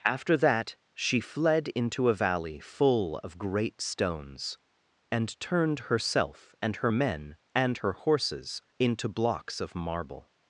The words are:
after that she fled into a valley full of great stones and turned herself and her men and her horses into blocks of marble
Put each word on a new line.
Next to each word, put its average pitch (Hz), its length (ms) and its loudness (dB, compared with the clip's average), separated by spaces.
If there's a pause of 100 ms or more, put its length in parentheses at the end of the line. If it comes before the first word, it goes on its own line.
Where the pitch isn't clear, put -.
after 131 320 2
that 120 400 2 (160)
she - 260 0
fled 156 500 0
into 120 400 2
a 113 40 4
valley 90 460 0
full 113 600 2
of 87 180 -10
great 101 440 -2
stones 76 760 -4 (540)
and 113 280 -2
turned 160 400 0 (120)
herself 110 720 0
and 107 160 -2
her 117 140 0
men 90 480 -2 (180)
and 127 240 2
her 98 180 -2
horses - 680 -2 (180)
into 120 280 2
blocks 110 540 -2
of 82 140 -6
marble 82 540 -6 (200)